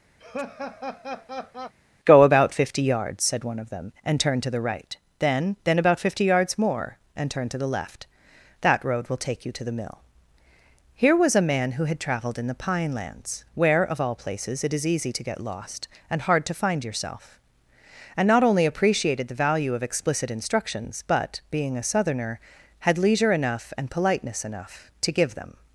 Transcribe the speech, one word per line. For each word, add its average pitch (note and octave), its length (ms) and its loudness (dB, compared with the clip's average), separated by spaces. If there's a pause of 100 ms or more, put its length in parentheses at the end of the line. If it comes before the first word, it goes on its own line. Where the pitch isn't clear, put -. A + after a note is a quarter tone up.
(2000)
"Go C#3+ 180 10
about C#3 300 6
fifty C#3 300 -2
yards," A#2 400 -2
said - 220 -4
one A2+ 160 -6
of A2 100 -12
them, F#2+ 220 -10 (120)
"and D3+ 140 0
turn C3 220 0
to B2+ 100 -6
the A#2+ 100 -2
right; A2+ 360 -6 (240)
then D3+ 420 0
then E3 160 2
about F3 220 2
fifty G3 240 0
yards F#3 340 2
more, E3+ 400 -2 (160)
and C#3+ 160 -4
turn B2+ 200 -4
to C3 80 -6
the C3+ 100 -2
left. G2 400 -6 (540)
That D3 220 4
road A#2+ 240 -2
will B2+ 100 -4
take - 280 -6
you A#2+ 60 -8
to - 120 -10
the A#2 80 -4
mill." A2+ 300 -8 (920)
Here C#4+ 180 6
was E4 220 4
a G3 60 6
man C3+ 300 0
who D3+ 120 -2
had D#3 160 -4
traveled A#2+ 400 -4
in A#2+ 80 -4
the B2+ 100 -6
pine E3+ 340 -2
lands, - 600 -10
where, E3 300 4
of D#3 160 -4
all B2 160 -2
places, A2+ 480 -8
it D3 100 -2
is D3 120 -4
easy D#3+ 260 -2
to A#2+ 120 -10
get A#2 200 -8
lost - 460 -10 (200)
and D#3 140 -4
hard E3 240 2
to E3+ 80 -6
find F3 280 -2
yourself, - 540 -10 (800)
and F3+ 100 2
not A#3 160 6
only G3 220 6
appreciated D3+ 640 2
the B2 80 -10
value C#3+ 400 0
of A#2 80 -4
explicit - 480 -2
instructions, A2+ 760 -4
but, A2+ 340 -2 (100)
being C#3 260 -2
a A#2+ 60 -6
Southerner, C3 560 -2 (420)
had E3+ 160 2
leisure G#3+ 340 4
enough C3 460 0
and C#3 140 -6
politeness E3+ 520 -2
enough G#2+ 480 -12 (120)
to D#3+ 100 -2
give C#3+ 220 2
them. F2 200 -14 (200)